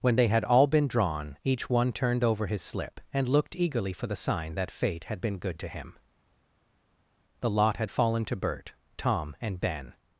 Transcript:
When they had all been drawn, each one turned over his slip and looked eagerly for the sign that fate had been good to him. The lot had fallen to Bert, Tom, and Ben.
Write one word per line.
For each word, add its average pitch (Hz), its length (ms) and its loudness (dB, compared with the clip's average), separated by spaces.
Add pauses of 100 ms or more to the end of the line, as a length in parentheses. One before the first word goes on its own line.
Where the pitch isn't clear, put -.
When 123 140 2
they 117 140 4
had 113 140 4
all 123 220 6
been 147 220 2
drawn, 78 560 0
each 131 260 -2
one 120 240 2
turned 120 300 0
over 110 240 2
his 98 160 -2
slip - 360 -4 (140)
and 135 160 0
looked 143 260 2
eagerly 135 380 0
for - 140 -6
the 98 80 -2
sign 82 400 -2
that 92 160 -2
fate 90 340 -2
had 101 160 -6
been 101 160 -2
good 87 220 -4
to 95 80 -8
him. 80 280 -10 (1500)
The 117 100 0
lot 107 260 2
had 110 140 -4
fallen 113 380 0
to 123 100 -4
Bert, 80 380 -6 (240)
Tom, 82 420 -2
and 98 200 -6
Ben. 76 340 -4 (260)